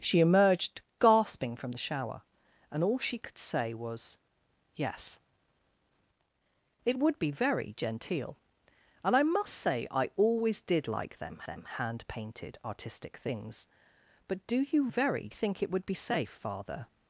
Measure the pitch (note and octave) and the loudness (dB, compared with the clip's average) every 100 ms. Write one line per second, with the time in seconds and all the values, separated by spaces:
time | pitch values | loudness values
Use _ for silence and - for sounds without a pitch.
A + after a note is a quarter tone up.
0 | - F3 E3 F#3+ G3 F#3 - - _ _ | 4 6 8 8 6 4 0 -6 _ _
1 | A3+ A3 G#3+ - B2 A#2+ B2 B2 - C#3+ | 8 8 4 -4 -6 -6 -8 -6 -4 -4
2 | A#2 - _ _ _ _ _ D3+ F#3 B3+ | -4 -8 _ _ _ _ _ 0 0 2
3 | - A#3+ - - - D3 A#2 A2+ A#2 A2+ | -2 -6 -10 -6 -2 -2 -2 -4 -6 -4
4 | - - _ _ _ _ _ - C3 - | -6 -6 _ _ _ _ _ -4 -4 -2
5 | - - _ _ _ _ _ _ _ _ | -6 -6 _ _ _ _ _ _ _ _
6 | _ _ _ _ _ _ _ _ - B3+ | _ _ _ _ _ _ _ _ -2 2
7 | D4+ D4+ D3+ C#3+ C4 F3+ - G#2+ A#2 A2+ | 2 2 -2 0 0 0 -4 -4 -4 -4
8 | - E3+ C#3+ D3 _ _ _ _ _ _ | -4 -4 -4 -10 _ _ _ _ _ _
9 | F#3 B3 D4+ F#4 G#4 - F#3 B2+ A#2+ B2+ | 2 4 4 2 0 0 0 0 -2 0
10 | C3 - A3 A#3 A3+ G#3 - E3+ C#3+ G#2+ | 0 4 4 4 2 0 2 0 2 -4
11 | - - - - - D#2+ - - A#2 A#2 | -4 -10 -12 -10 -12 -12 -10 -6 -4 -6
12 | - - A2 - - - A#2 G#2 A2 - | -8 -10 -10 -10 -12 -10 -10 -8 -8 -8
13 | - - - A#2 A2 G#2+ - _ _ _ | -10 -8 -6 -6 -6 -6 -8 _ _ _
14 | _ _ - G#3+ - B3 C#4 D4+ C4 A#3+ | _ _ -8 -8 -2 0 2 2 2 0
15 | C4+ C#3+ G#2 - G#3 F#3 - F#3 F#3 F#3+ | 0 0 -6 -4 -2 -2 -2 -2 -2 -4
16 | - B3 G#2+ - A2 G2+ - C#2+ A2+ _ | 0 -2 -2 -6 -8 -8 -8 -10 -10 _